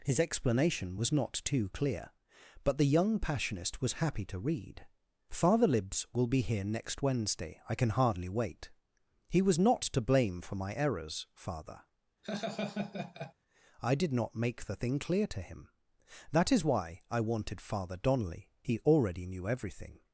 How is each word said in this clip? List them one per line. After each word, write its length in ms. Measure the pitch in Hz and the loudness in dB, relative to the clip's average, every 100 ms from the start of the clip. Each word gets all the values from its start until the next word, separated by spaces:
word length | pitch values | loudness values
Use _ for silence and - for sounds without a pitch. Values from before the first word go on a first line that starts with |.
His 140 | - 135 | 2 2
explanation 760 | 165 - 127 117 165 - 92 95 | 2 0 2 2 2 0 -6 -4
was 160 | 117 | 0
not 300 | 147 117 - | 0 0 -6
too 240 | - 139 98 | -2 -2 -2
clear, 420 | - 143 92 - _ _ - - - | -2 -2 -2 -8 _ _ -20 -20 -2
but 140 | - 156 | -2 2
the 80 | 143 | 4
young 340 | 151 202 220 | 6 4 0
Passionist 600 | - 139 - 95 90 - | 0 -2 -2 -4 -6 -2
was 220 | 127 - | -4 0
happy 200 | 160 - | -2 -2
to 160 | 95 92 | -4 -4
read: 460 | 117 151 95 - - _ _ _ _ | -2 -4 -6 -16 -20 _ _ _ _
Father 400 | - 165 226 226 | 2 4 6 6
Libs 380 | 117 95 - - | 4 0 -8 -4
will 120 | 117 120 | 0 2
be 140 | 131 | 2
here 240 | 110 107 | 2 0
next 380 | 98 110 - - | 0 -4 -4 -2
Wednesday. 580 | 135 127 107 - 82 - - | 0 0 -2 -4 -8 -12 -6
I 80 | 113 | 0
can 140 | 117 | 2
hardly 400 | 110 123 90 90 | 4 2 2 -4
wait. 420 | 104 107 - - - _ _ _ _ _ | -2 -4 -6 -18 -20 _ _ _ _ _
He 140 | 170 | 2
was 160 | 190 160 | 4 6
not 240 | 208 247 - | 4 4 0
to 100 | 139 | -2
blame 380 | 110 135 110 87 | 4 4 4 -2
for 160 | - 95 | -6 -6
my 180 | 95 | -4
errors. 540 | 110 147 90 78 - - | -2 0 -2 -6 -10 -12
Father. 480 | _ - 82 - - _ _ _ _ - 208 202 - 196 214 - 185 - - - _ _ _ _ - | _ -8 -8 -10 -16 _ _ _ _ -8 -6 -6 -6 -6 -4 -6 -6 -10 -10 -14 _ _ _ _ -6
I 140 | 117 | -2
did 180 | 139 175 | 0 0
not 220 | 123 110 | 0 -2
make 300 | 110 120 - | -2 -4 -4
the 120 | - 98 | -10 -4
thing 220 | 120 139 | -2 -2
clear 280 | - 185 214 | -2 -2 -2
to 120 | - | -6
him. 300 | 87 76 76 _ _ _ _ - - | -10 -14 -18 _ _ _ _ -20 0
That 200 | 156 185 | 2 4
is 120 | 254 | 2
why 380 | 156 117 82 90 _ | 4 2 0 -10 _
I 120 | 117 | -2
wanted 380 | 110 117 101 92 | 0 -2 -4 -8
Father 380 | - 104 87 92 | -4 -4 -4 -2
Donnelly 540 | 131 135 95 82 - _ | 0 2 0 -8 -16 _
he 160 | - 113 | -2 2
already 480 | - 156 107 87 90 | 6 6 4 -2 -8
knew 200 | 92 92 | -6 -4
everything. 540 | 127 98 - - - _ | -4 -4 -10 -16 -16 _